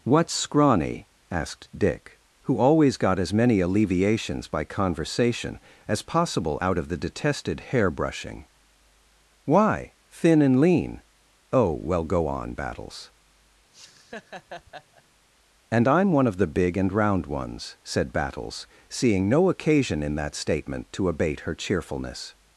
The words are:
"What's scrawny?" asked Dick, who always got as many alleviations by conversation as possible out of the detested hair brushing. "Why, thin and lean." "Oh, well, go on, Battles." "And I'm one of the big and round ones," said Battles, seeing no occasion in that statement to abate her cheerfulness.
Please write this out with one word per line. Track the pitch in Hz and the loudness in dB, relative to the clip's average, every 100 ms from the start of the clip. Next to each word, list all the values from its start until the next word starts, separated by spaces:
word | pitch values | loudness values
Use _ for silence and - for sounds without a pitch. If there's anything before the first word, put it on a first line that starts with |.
"What's | - 151 160 | 4 2 2
scrawny?" | - - 147 147 104 65 58 - _ _ | -4 0 4 4 4 0 -6 -14 _ _
asked | 87 67 - - - | -6 -6 -10 -16 0
Dick, | 95 58 - _ _ _ | 0 0 -12 _ _ _
who | - 117 | -4 2
always | 127 160 143 - | 4 6 4 4
got | 104 92 | 0 0
as | 85 | 0
many | 107 123 104 | 2 4 4
alleviations | 87 98 104 90 98 110 - 67 - | 2 2 2 2 2 0 -2 -8 -6
by | 78 | -6
conversation | 76 - 95 80 76 - 120 120 - - - - - | -4 -2 -2 -2 -4 0 0 0 -8 -12 -18 -18 -6
as | 107 | -6
possible | - 165 170 - 78 69 | -2 -2 0 -2 -2 -2
out | 92 87 | -2 -2
of | 73 | -4
the | 82 | -6
detested | 78 - 147 139 - 78 - | -6 -4 -4 -4 -6 -8 -4
hair | 131 95 | 0 0
brushing. | 69 67 - 65 57 - _ _ _ _ _ _ _ _ _ | -2 -6 -6 -14 -16 -18 _ _ _ _ _ _ _ _ _
"Why, | - 170 214 87 64 _ _ | 2 4 4 0 -6 _ _
thin | - 170 160 | 0 4 6
and | 143 127 | 6 6
lean." | 165 160 64 57 _ _ _ _ _ | 6 4 0 -10 _ _ _ _ _
"Oh, | 135 98 | 2 2
well, | 67 67 90 | 0 -2 -2
go | 78 90 76 | 0 0 0
on, | 69 60 | -4 -8
Battles." | 62 65 57 50 - - _ _ _ _ _ _ - - _ _ 220 _ 185 _ 170 _ 147 _ _ _ _ _ _ _ _ _ | -8 -8 -10 -14 -18 -20 _ _ _ _ _ _ -20 -20 _ _ -20 _ -20 _ -18 _ -20 _ _ _ _ _ _ _ _ _
"And | 113 117 | 2 4
I'm | 156 196 | 4 4
one | 143 123 | 4 2
of | 92 | 2
the | 90 | 0
big | 71 90 92 | 2 0 2
and | 95 | 0
round | 101 107 95 76 | 2 2 0 -2
ones," | 71 62 57 - - | -6 -8 -10 -14 -18
said | - 104 71 | -6 -4 -2
Battles, | 87 71 - 55 - - - _ | -2 -4 -8 -12 -14 -18 -20 _
seeing | - 123 95 98 | -2 2 2 2
no | 143 185 | 2 2
occasion | - - 151 123 82 | 0 2 2 2 -2
in | 73 | -2
that | 73 73 | -4 -6
statement | - - 78 - 65 - | -6 -2 -2 -4 -10 -10
to | - 92 | -2 -2
abate | 78 85 69 | 0 -2 -2
her | - | -8
cheerfulness. | 80 - 95 - 71 64 60 - _ _ | -8 -4 -4 -4 -8 -8 -12 -16 _ _